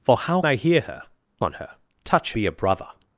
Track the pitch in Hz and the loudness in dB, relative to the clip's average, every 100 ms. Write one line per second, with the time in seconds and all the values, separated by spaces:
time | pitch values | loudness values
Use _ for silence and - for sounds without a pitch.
0 | - 120 - 180 156 127 160 165 - 69 | 2 2 2 0 2 0 2 0 0 -16
1 | - _ _ _ 85 - - - _ _ | -18 _ _ _ -6 -6 -16 -18 _ _
2 | - 175 - 113 98 - 95 95 - - | 0 0 0 -2 -2 0 -2 -2 -4 -20
3 | _ | _